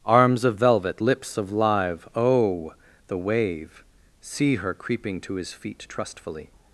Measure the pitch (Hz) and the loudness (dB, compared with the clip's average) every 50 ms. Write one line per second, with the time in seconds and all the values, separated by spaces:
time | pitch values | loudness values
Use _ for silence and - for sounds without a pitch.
0 | _ 110 113 123 127 123 127 117 120 127 107 95 120 123 120 104 90 92 82 - | _ 6 6 6 6 6 4 2 0 0 0 4 4 4 4 4 2 -2 -4 0
1 | 107 123 131 - - - - 113 101 92 104 107 110 110 107 101 92 90 85 80 | 0 0 0 0 -4 -8 -6 -6 -6 -2 0 2 2 2 2 2 0 -2 -4 -6
2 | - - - 113 117 127 131 123 113 101 92 85 80 80 - _ _ - - _ | -10 -8 -4 0 2 4 4 4 2 2 0 -4 -8 -12 -14 _ _ -20 -20 _
3 | _ - 101 90 90 98 110 117 113 95 85 78 78 82 - - - - _ _ | _ -8 -6 -4 -2 -2 0 0 0 -2 -4 -6 -10 -14 -18 -20 -20 -20 _ _
4 | _ _ _ _ - - - - 143 143 135 101 92 95 87 - - - 120 113 | _ _ _ _ -18 -14 -4 0 0 0 0 0 -2 -6 -6 -6 -6 -6 -6 -4
5 | - 107 95 85 - - 98 92 87 - - - - 104 104 - - - - - | -4 -8 -8 -8 -8 -8 -8 -8 -8 -8 -14 -12 -12 -12 -12 -12 -16 -12 -10 -8
6 | 107 - - - - 85 80 78 73 - _ - _ _ | -8 -10 -12 -14 -12 -12 -12 -12 -14 -18 _ -20 _ _